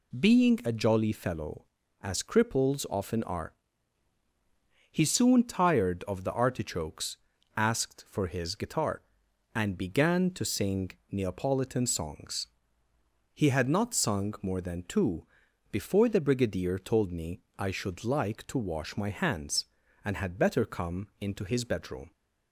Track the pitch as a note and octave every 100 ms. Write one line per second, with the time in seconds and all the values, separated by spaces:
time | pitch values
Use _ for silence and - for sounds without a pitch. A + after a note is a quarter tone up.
0 | _ B2 F#3 B3 B3 A3+ A#2 A2+ A2+ A2
1 | A2 - - E2+ E2 - _ _ _ _
2 | G2 F2+ - - D#3 C3+ C3+ C#3+ - G2+
3 | - A2+ - F2+ D#2 _ _ _ _ _
4 | _ _ _ _ _ _ _ _ _ -
5 | D3+ - B3 B3+ A#3+ - F3+ C#3+ F#2 F2+
6 | - F#2+ F#2 - B2+ B2+ - F2+ D#2 -
7 | - - _ _ _ - A2 A2+ - -
8 | - - F2+ F2+ E2+ - - - C#3 -
9 | _ _ _ _ _ A2+ G#2 F#2 F#2 A2+
10 | D#3 F3+ F#3 F3+ G#2+ - G2+ G2 F#2 -
11 | _ G2 F#2 - C3+ C3+ B2+ B2+ B2 -
12 | D#2 D2 - - - _ _ _ _ _
13 | _ _ _ - D3 C3 B2+ F3 A#3+ -
14 | - G2+ G2+ - F#2+ F#2 F2+ F2 - A3
15 | D#3 D#2+ _ _ _ _ _ G#2 - F#3+
16 | A#3+ G#3+ C#3+ C3 A#2+ F#2 F2+ F#2+ - A2+
17 | G2 E2+ D#2+ F2+ _ - G2 F#2 G#2 E2+
18 | A2 C#3+ G#2 G#2+ - C3+ G2 D#2 D2+ -
19 | G#2 - F3+ F2 D2 - - _ _ _
20 | G#2 F#2+ G2 F#2 F#3 - A2 - F2 F2+
21 | G2+ _ G2+ G2 G2 A#2+ A#2+ F2 - C2
22 | - _ _ _ _